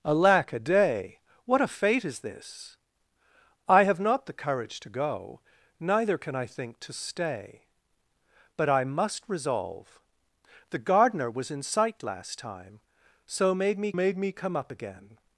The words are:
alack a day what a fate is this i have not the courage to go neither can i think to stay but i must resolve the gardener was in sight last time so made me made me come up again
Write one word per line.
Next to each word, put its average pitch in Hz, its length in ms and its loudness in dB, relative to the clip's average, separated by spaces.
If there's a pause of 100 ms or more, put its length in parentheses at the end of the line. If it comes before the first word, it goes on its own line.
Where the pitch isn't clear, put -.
alack 165 480 6
a 131 60 -6
day 120 600 2 (260)
what 262 160 4
a 262 60 2
fate 233 360 0
is - 180 -8
this - 560 -14 (880)
i 196 160 8
have 190 160 2
not 220 260 0
the 147 80 -12
courage 131 460 -6
to - 100 -16
go 107 520 -6 (380)
neither 202 380 2
can 143 180 -8
i 127 120 -4
think 120 320 -12
to - 140 -14
stay 123 680 -8 (960)
but 156 100 2
i 135 160 4
must 147 440 -2
resolve 127 720 -4 (720)
the 160 80 -4
gardener 190 500 4
was 123 220 -6
in 143 100 -8
sight 214 400 -2
last 98 380 -10
time 98 400 -14 (480)
so 190 260 2
made 190 240 0
me 208 140 -2
made 185 260 0
me 190 140 -2
come 185 260 -6
up 135 160 -6
again 101 480 -12 (200)